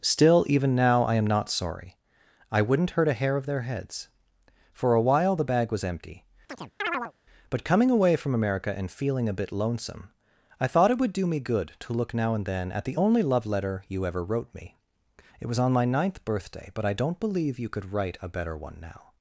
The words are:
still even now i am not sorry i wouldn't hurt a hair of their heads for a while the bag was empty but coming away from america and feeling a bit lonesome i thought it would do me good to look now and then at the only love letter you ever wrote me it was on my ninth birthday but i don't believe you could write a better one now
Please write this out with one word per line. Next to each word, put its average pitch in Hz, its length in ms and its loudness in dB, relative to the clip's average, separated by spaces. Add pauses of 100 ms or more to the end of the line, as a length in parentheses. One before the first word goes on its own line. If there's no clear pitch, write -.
still 165 460 6
even 139 260 2
now 123 300 4
i 113 120 2
am 110 120 2
not 107 220 0
sorry 90 460 -6 (560)
i 107 120 2
wouldn't 143 280 2
hurt 160 160 2
a 143 60 2
hair 135 240 0
of 135 80 -4
their 139 160 -4
heads 117 460 -8 (680)
for 123 220 2
a 113 60 6
while 156 340 4
the 156 100 0
bag 120 280 0
was 101 120 -2
empty 87 400 -8 (1300)
but 113 160 -4
coming 233 240 4
away 185 260 4
from 139 180 -2
america 104 400 0
and 95 160 -4
feeling 131 380 -2
a 98 80 -2
bit 101 160 -4
lonesome 101 580 -4 (480)
i 131 100 -2
thought 180 220 6
it 247 80 2
would 240 140 0
do 190 140 -2
me 160 160 0
good 113 380 -2
to - 120 -10
look 117 220 -2
now 113 200 0
and 104 120 -2
then 92 260 -2
at 101 140 -6
the 131 100 -6
only 220 300 2
love 123 240 0
letter 98 400 -2
you 95 180 -4
ever 87 180 -4
wrote 110 300 -4
me 85 240 -18 (600)
it - 80 -8
was 117 100 -2
on 127 160 2
my 123 120 2
ninth 151 400 -2
birthday - 500 -6
but 107 100 -4
i 101 80 0
don't 135 260 -4
believe 170 400 -4
you 113 100 -6
could 95 220 -8
write 98 300 -4
a 90 80 -10
better 85 260 -6
one 73 240 -12
now 82 420 -18